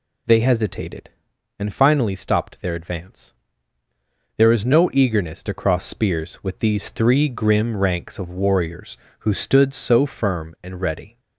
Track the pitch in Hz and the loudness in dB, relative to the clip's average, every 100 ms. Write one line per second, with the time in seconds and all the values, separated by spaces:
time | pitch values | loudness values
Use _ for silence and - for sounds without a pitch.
0 | _ _ - 113 120 117 107 - 85 - | _ _ 2 4 4 2 0 -4 -10 -10
1 | - _ _ _ _ _ 104 - 139 151 | -16 _ _ _ _ _ -8 2 2 4
2 | 110 95 - 98 - - 92 85 82 85 | 0 -4 0 -2 -2 -8 -6 -6 -6 -8
3 | 92 - - _ _ _ _ _ _ _ | -10 -20 -20 _ _ _ _ _ _ _
4 | _ _ _ - 113 117 113 147 175 139 | _ _ _ 2 4 4 2 2 4 2
5 | 131 110 85 76 - - 101 90 - - | 2 0 -2 -8 -8 -2 0 0 -2 -2
6 | 101 82 80 - 98 - 110 104 - - | 0 0 -4 -8 -8 -2 -2 0 -4 0
7 | 117 135 147 117 107 104 117 107 98 87 | 2 2 0 0 0 2 0 0 0 -2
8 | - - 87 90 98 95 85 85 - - | -6 -10 -8 -2 0 0 -2 -8 -16 -20
9 | _ _ 107 98 - 135 139 - - 120 | _ _ -2 -2 2 4 4 -2 2 2
10 | 139 - 104 87 80 - 92 92 90 78 | 2 -2 -2 -2 -6 -12 -12 -4 -4 -4
11 | 71 _ _ | -12 _ _